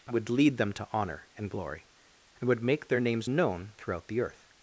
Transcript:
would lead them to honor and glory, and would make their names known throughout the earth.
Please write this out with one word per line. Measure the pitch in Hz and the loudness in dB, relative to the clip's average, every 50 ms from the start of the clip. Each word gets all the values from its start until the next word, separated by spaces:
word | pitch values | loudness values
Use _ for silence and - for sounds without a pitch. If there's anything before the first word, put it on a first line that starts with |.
| _ - | _ -2
would | 120 117 107 110 | -2 -2 0 2
lead | 120 131 143 147 131 | 4 6 6 4 4
them | 117 110 104 98 | 2 -2 -2 -2
to | - 104 - - | -6 -8 -4 -2
honor | 107 104 90 76 - - - - | -2 -2 -2 -6 -10 -12 -18 -10
and | - 107 98 | -8 -8 -6
glory, | 92 104 87 71 76 85 - - _ - - - - - - - - - | -4 -6 -6 -6 -8 -10 -14 -20 _ -20 -20 -20 -20 -20 -20 -20 -12 -2
and | 127 | 2
would | 123 127 117 117 | 2 2 2 4
make | 123 143 151 - | 0 0 0 0
their | - 131 123 | 0 0 2
names | 123 120 117 117 110 | 2 2 0 0 -2
known | 120 131 165 175 120 90 87 95 107 - | 0 2 2 2 2 0 -4 -8 -12 -14
throughout | - - - 92 82 - | -10 -6 -6 -6 -6 -6
the | - 107 117 | -4 -2 -2
earth. | 117 80 - - - - - _ | -2 -2 -6 -14 -20 -20 -20 _